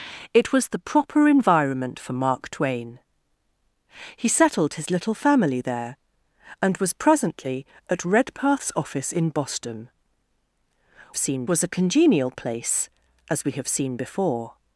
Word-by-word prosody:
It 230 - +5
was 265 -3 +2
the 210 - -5
proper 300 - +3
environment 155 - +3
for - - -9
Mark 130 0 -2
Twain. 125 -4 -4 1.2
He 240 - -2
settled 220 - +3
his 155 -1 -7
little 180 +5 -1
family 215 - +2
there, 120 +1 -6 0.6
and 190 -2 +1
was 190 -3 0
presently 175 - 0 0.2
at 180 -1 -2
Redpath's 265 +7 +1
office 140 -3 -4
in 165 -2 0
Boston, 120 -6 -6 1.3
seen 130 -4 -1
was 175 -1 +2
a 175 - -2
congenial 180 - +3
place, 120 -2 -2 0.4
as - - -2
we 145 - -2
have 130 -2 -8
seen 130 -4 -1
before. 130 -4 -4
160 Hz, 130 wpm, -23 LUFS, -, 1.3 s, It